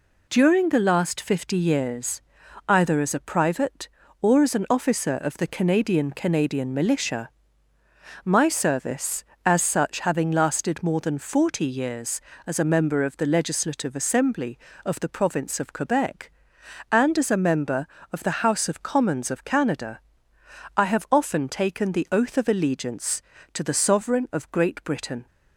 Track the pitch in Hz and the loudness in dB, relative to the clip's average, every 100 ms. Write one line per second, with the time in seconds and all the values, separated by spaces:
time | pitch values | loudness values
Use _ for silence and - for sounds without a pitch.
0 | _ _ _ 240 285 370 359 285 196 175 | _ _ _ 4 6 6 4 2 4 2
1 | 175 - - 190 - 185 170 147 127 120 | 2 -6 -2 -2 0 0 2 2 0 -4
2 | - - _ _ - - - 196 170 151 | -8 -10 _ _ -20 -12 2 4 4 2
3 | 143 143 - 185 160 175 277 _ - _ | 0 -4 -2 0 0 0 -4 _ -20 _
4 | _ _ 202 269 285 220 190 254 - 233 | _ _ 4 4 4 0 0 0 0 -2
5 | - 131 147 - 165 - 180 196 226 170 | -2 -2 -4 -4 -6 0 2 2 2 0
6 | 143 131 185 160 151 139 131 135 185 277 | 0 -4 -2 0 0 -2 -2 0 0 0
7 | - 120 113 _ _ _ _ _ _ _ | -2 -6 -8 _ _ _ _ _ _ _
8 | - - 185 196 311 - 175 135 - 131 | -20 -10 2 4 4 2 0 0 -4 -6
9 | - - _ _ - 175 - 185 147 - | -6 -8 _ _ 2 2 2 0 0 0
10 | 156 151 160 160 160 - - 156 170 160 | -2 0 0 2 2 0 -4 -2 -2 -2
11 | 156 147 - 277 320 - 143 127 127 117 | -2 -4 -2 0 0 0 -4 -4 -6 -6
12 | 117 - - - - 165 156 165 156 147 | -8 -10 -12 -18 -6 -2 2 2 2 2
13 | 139 - 147 165 165 160 165 143 139 139 | 0 0 0 0 0 -4 -6 -6 -8 -6
14 | - 240 269 226 120 120 - - - - | -2 0 0 -2 -8 -10 -20 -10 -6 -4
15 | 123 - 190 151 - - 139 - 143 254 | -6 -2 -2 0 -6 -8 -8 -8 -2 0
16 | 254 - - _ _ _ - - - 220 | 0 -6 -20 _ _ _ -20 -20 0 2
17 | 285 320 269 202 180 160 143 131 151 - | 4 2 0 2 2 2 0 -2 -4 -16
18 | - - - - 226 214 - - - 277 | -14 -6 -4 0 0 0 -4 -6 -2 0
19 | 226 131 120 131 - 285 262 156 113 113 | 2 0 -4 -8 -2 0 2 -2 -6 -12
20 | _ _ _ _ - - - - 196 214 | _ _ _ _ -20 -20 -4 0 2 0
21 | - 285 294 160 135 - 196 - 202 180 | 2 2 2 -2 -2 -2 -2 0 -2 -2
22 | - 196 240 - 233 202 151 131 123 117 | 0 0 0 0 0 0 0 -2 -6 -6
23 | - - _ - - - 170 196 - 202 | -6 -8 _ -20 -14 -8 -4 0 2 2
24 | 226 247 254 156 - 175 175 - - 139 | 2 -2 -2 -6 -4 0 0 -2 -8 -6
25 | - 120 - _ _ | -6 -10 -12 _ _